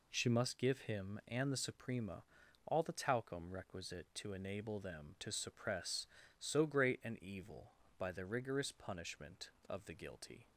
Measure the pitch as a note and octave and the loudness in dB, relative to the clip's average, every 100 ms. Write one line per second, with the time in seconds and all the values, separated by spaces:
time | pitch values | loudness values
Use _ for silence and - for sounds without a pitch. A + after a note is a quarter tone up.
0 | _ - B2+ A#2 B2 - B2 C3 - G#2 | _ 2 6 6 4 2 2 2 -2 -2
1 | F#2+ G#2+ - A#2+ C#3 C3 - - - B2+ | -2 -8 -4 0 2 2 -2 -4 -2 0
2 | G#2 F2+ - - - - - D3+ E3 E3 | 0 -4 -12 -20 -20 -16 2 2 2 0
3 | - B2 - F2 E2+ F#2 - F#2+ F2+ F2+ | 4 2 2 -6 -4 -6 -6 -8 -6 -8
4 | - - G#2 F#2+ F#2+ G2+ A2 G#2 F#2+ D#2+ | -8 -8 -6 -4 -4 -4 -2 -4 -4 -8
5 | D2 F2+ A2+ - - - - F#2 - - | -10 -10 -4 -4 -4 -4 0 0 0 -4
6 | - - - - - C#3+ D#3 C#3+ B2+ - | -6 -16 -20 -10 2 4 6 8 6 4
7 | A#2 A2+ F#2 G2 F2+ D#2 - - - - | -2 -6 -6 -6 -6 -12 -14 -20 -20 -4
8 | F#2 F2+ F#2 A#2+ B2+ C3+ C3+ - - F2+ | -2 -2 -2 -2 2 0 0 -4 -6 -4
9 | E2+ - D2 F#2+ - _ - G2 - E2 | -6 -8 -12 -12 -14 _ -6 -6 -6 -8
10 | D#2 B1 - A#1+ - | -8 -10 -12 -14 -16